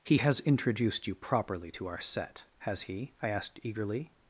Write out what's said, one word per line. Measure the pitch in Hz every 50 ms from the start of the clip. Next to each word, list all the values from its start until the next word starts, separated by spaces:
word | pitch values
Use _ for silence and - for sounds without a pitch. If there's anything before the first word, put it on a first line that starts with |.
| _
"He | - 156
has | 131 117 147 131 -
introduced | - 151 143 123 - 123 110 107 120 107 - - -
you | - 92
properly | - - - 135 117 101 - 98 87 85 82
to | - - 95
our | 90 87 -
set, | - - - - 85 - - - - _ _ _
has | - 110 101 95 -
he?" | - 95 98 127 139 _ _
I | - 110
asked | 104 101 - - _ -
eagerly. | - 117 107 110 107 101 104 127 156 160 _ _ _